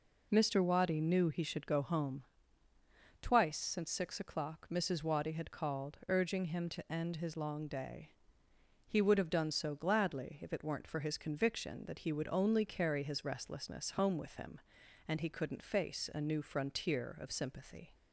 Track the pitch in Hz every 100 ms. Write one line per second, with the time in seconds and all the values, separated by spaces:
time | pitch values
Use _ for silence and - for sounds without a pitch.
0 | _ _ _ 208 220 196 180 180 180 156
1 | 160 180 170 151 156 156 - 147 135 165
2 | 139 135 - _ _ _ _ _ _ -
3 | - - - 240 165 - - - 165 -
4 | 180 - 190 - 147 160 - 175 - 170
5 | 160 151 156 160 165 - 151 139 139 -
6 | - 185 180 190 175 175 170 - - 165
7 | 170 165 165 160 151 147 151 139 127 120
8 | 156 _ - _ _ _ _ _ _ 214
9 | 202 202 165 170 156 - 151 143 165 214
10 | 196 131 127 143 170 - 156 143 - 160
11 | 151 - 160 151 226 - - - - -
12 | 165 151 156 185 202 220 208 - 170 143
13 | 143 143 143 - - 139 - - - -
14 | 196 170 - - - - - - - -
15 | - 156 160 - 147 139 - 208 165 -
16 | - - 147 156 147 147 139 - - 135
17 | 120 - - - 131 135 - - - -
18 | _